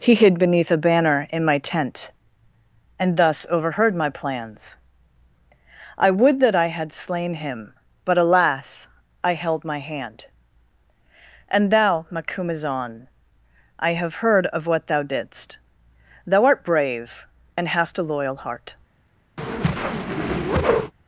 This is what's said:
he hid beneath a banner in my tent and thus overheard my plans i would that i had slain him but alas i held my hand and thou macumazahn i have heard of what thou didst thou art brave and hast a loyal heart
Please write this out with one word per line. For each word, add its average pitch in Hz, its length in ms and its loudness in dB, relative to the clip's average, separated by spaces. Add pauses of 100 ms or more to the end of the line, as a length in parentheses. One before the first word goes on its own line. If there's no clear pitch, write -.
he 240 140 6
hid 190 240 6
beneath 175 320 4
a 160 100 2
banner 160 480 2
in 165 160 -2
my 147 140 2
tent - 520 -4 (880)
and 185 180 0
thus 160 360 4
overheard 175 440 0
my 156 140 0
plans 120 680 -8 (1200)
i 196 140 4
would 254 300 2
that 233 160 4
i 170 100 2
had 165 260 -6
slain 175 440 -6
him 131 400 -10 (280)
but 180 140 2
alas 170 680 2 (360)
i 175 120 0
held 160 280 -4
my 156 140 -6
hand 139 480 -10 (1200)
and 202 200 2
thou 196 400 2
macumazahn 147 1000 -6 (680)
i 170 160 0
have 170 320 -6
heard 202 220 4
of 156 180 -6
what 160 220 -2
thou 147 160 0
didst - 560 -8 (680)
thou 196 200 4
art 269 200 2
brave 135 640 -2 (280)
and - 120 -2
hast 170 320 -2
a 185 40 -2
loyal 143 340 -4
heart - 400 -10 (2250)